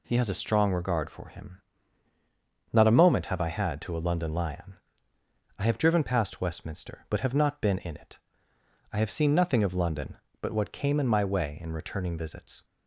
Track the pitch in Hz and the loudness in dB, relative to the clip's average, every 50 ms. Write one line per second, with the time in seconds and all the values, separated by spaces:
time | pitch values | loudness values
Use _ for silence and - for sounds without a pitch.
0 | _ - 123 123 120 107 90 - - - 113 107 104 101 92 87 87 92 87 80 | _ 0 0 0 2 2 0 -2 0 2 2 2 4 2 2 0 0 0 -2 -2
1 | 78 78 - - 90 - - - 82 85 90 - _ _ _ _ _ _ _ _ | -2 -4 -8 -14 -16 -14 -12 -14 -14 -14 -16 -18 _ _ _ _ _ _ _ _
2 | _ _ _ _ _ _ _ _ _ _ _ _ _ _ - 113 110 110 113 135 | _ _ _ _ _ _ _ _ _ _ _ _ _ _ 4 4 6 6 8 8
3 | 175 180 135 92 78 - 95 85 85 82 - - 98 87 69 71 - - 82 82 | 6 6 6 2 0 -2 -2 -2 -2 -4 -2 -2 -2 -2 -2 -4 -6 -6 -4 -2
4 | 82 87 87 82 80 78 78 87 85 80 73 - - 95 92 _ _ _ _ _ | 0 0 0 0 -2 -2 -2 -2 -2 -4 -6 -10 -14 -18 -20 _ _ _ _ _
5 | _ _ _ _ _ _ _ _ _ _ _ - 98 113 110 - - 165 160 170 | _ _ _ _ _ _ _ _ _ _ _ -2 0 0 2 4 2 2 4 2
6 | 147 - 127 120 104 - - - - 87 - - - 85 78 - - - - - | 0 2 2 0 0 0 -2 -4 -2 -2 -2 -4 -6 -8 -8 -8 -10 -10 -12 -16
7 | - _ - - - 123 123 143 151 143 - _ - 104 95 87 - 85 76 - | -6 _ -2 -2 0 0 2 2 2 2 0 _ 0 0 0 0 -2 -8 -8 -8
8 | - _ - _ _ _ _ _ _ _ _ _ _ _ _ _ _ _ - 104 | -14 _ -20 _ _ _ _ _ _ _ _ _ _ _ _ _ _ _ -2 -2
9 | 110 107 - - 151 143 147 170 180 - - 113 104 92 92 90 87 85 78 73 | 0 0 2 2 2 2 4 2 2 2 2 2 2 2 0 0 0 0 -2 -4
10 | 71 80 82 - _ _ _ _ - 104 113 110 104 - - - - 139 147 151 | -6 -8 -10 -18 _ _ _ _ -6 -4 -2 -2 -2 -4 -6 -4 -2 0 0 0
11 | 139 123 110 104 101 95 98 92 78 73 73 82 85 82 80 80 - - - 101 | 2 2 2 2 2 0 0 0 -2 -2 -4 -8 -6 -6 -6 -6 -8 -6 -6 -4
12 | 90 87 85 80 82 76 - - - - - - _ _ _ _ _ | -2 -2 -2 -4 -4 -6 -8 -10 -8 -10 -10 -10 _ _ _ _ _